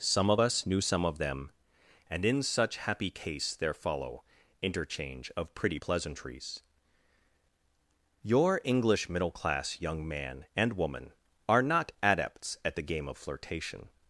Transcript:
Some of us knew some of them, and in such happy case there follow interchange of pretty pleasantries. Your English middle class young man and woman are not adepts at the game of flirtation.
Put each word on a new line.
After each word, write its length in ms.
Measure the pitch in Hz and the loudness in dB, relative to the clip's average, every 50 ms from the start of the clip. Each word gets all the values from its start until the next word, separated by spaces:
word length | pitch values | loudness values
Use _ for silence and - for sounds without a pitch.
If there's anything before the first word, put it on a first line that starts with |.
| - | 0
Some 280 | - - 101 98 101 | 2 4 4 6 6
of 100 | 104 104 | 6 6
us 260 | 113 120 - - - | 4 4 2 -2 0
knew 140 | 90 92 98 | 2 2 2
some 260 | 98 - 98 87 87 | 2 2 2 2 2
of 120 | 85 78 | 0 0
them, 340 | 76 78 71 67 69 69 - _ _ _ _ _ _ _ _ - _ _ _ | -2 -4 -4 -4 -6 -8 -12 _ _ _ _ _ _ _ _ -20 _ _ _
and 160 | 82 87 95 | -4 0 2
in 160 | 110 131 139 | 2 2 2
such 360 | 135 - - - 113 110 - | 0 0 2 0 0 0 -2
happy 340 | - - - 104 - 101 90 | -6 -4 -4 -2 -2 -2 -4
case 420 | - - - 90 76 71 - - - | -4 -6 -8 -6 -6 -4 -6 -6 -4
there 200 | - 82 78 76 | -2 -2 -2 -2
follow 500 | - - 85 76 69 65 64 60 - _ _ _ _ _ _ _ _ | -2 -2 -2 -2 -2 -4 -6 -10 -12 _ _ _ _ _ _ _ _
interchange 680 | - 95 87 87 80 - - - 76 67 65 64 64 - - | -4 -2 -2 -2 -4 -4 -6 -8 -8 -8 -10 -12 -12 -10 -8
of 180 | 87 82 - _ | -8 -8 -8 _
pretty 220 | - - 101 80 | -2 -2 -2 -2
pleasantries. 880 | 71 - - 87 87 - 78 71 - - 62 62 69 - - - - _ _ _ _ _ _ _ _ _ _ _ _ _ _ _ _ _ _ _ _ _ _ _ _ _ _ _ _ _ _ _ _ | -2 -2 0 -2 0 0 -4 -8 -8 -10 -12 -12 -10 -12 -12 -14 -14 _ _ _ _ _ _ _ _ _ _ _ _ _ _ _ _ _ _ _ _ _ _ _ _ _ _ _ _ _ _ _ _
Your 380 | - 104 113 135 165 185 190 - - | 0 4 4 6 6 4 2 2 2
English 420 | - 127 127 117 113 104 92 - - | 2 2 4 6 6 4 4 2 -2
middle 240 | 87 87 90 85 | 0 0 0 0
class 480 | - - - 82 73 69 67 - - - | -2 -2 -2 0 0 0 -2 -6 -6 -4
young 260 | 85 80 80 80 78 | -4 -4 -4 -4 -4
man 380 | 80 76 73 69 65 65 67 - _ _ | -4 -6 -6 -6 -8 -10 -12 -16 _ _
and 200 | 95 110 117 110 | 2 2 2 2
woman 380 | 92 82 76 67 62 64 - - _ _ _ _ _ _ - | 0 0 0 -2 -6 -10 -14 -18 _ _ _ _ _ _ 4
are 140 | 110 123 | 4 4
not 300 | 131 143 165 170 156 - - _ | 4 4 2 0 0 -4 -6 _
adepts 560 | - 101 98 82 69 - _ - - - - - | 4 4 4 4 2 -4 _ -12 -10 -10 -10 -4
at 140 | - 82 - | -4 -2 -2
the 60 | 85 | -2
game 260 | 76 76 82 78 71 69 | -4 -2 -4 -4 -4 -6
of 80 | 69 | -10
flirtation. 720 | - - 78 69 - - - 85 80 - - - 52 50 - _ _ _ | -8 -8 -8 -8 -8 -6 -6 -6 -6 -6 -8 -10 -12 -16 -18 _ _ _